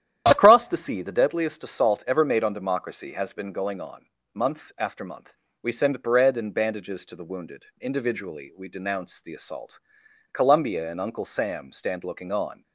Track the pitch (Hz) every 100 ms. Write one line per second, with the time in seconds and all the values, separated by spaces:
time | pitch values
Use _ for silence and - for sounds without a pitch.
0 | _ _ - - 202 233 - 170 - 104
1 | 90 98 135 170 160 - 131 - 120 104
2 | - 135 147 113 110 101 95 90 - -
3 | 69 80 98 - 101 92 98 95 76 -
4 | _ _ _ 101 127 156 - - 107 -
5 | 95 73 - _ _ _ 117 117 143 127
6 | - 123 135 123 107 104 110 107 98 95
7 | - 87 85 92 80 69 - _ 127 135
8 | 120 104 95 76 69 92 95 92 95 98
9 | 87 - - 76 - 67 57 - _ _
10 | _ _ _ - 131 156 135 87 82 85
11 | 101 113 98 - 107 82 67 - 101 90
12 | 90 85 90 101 80 - _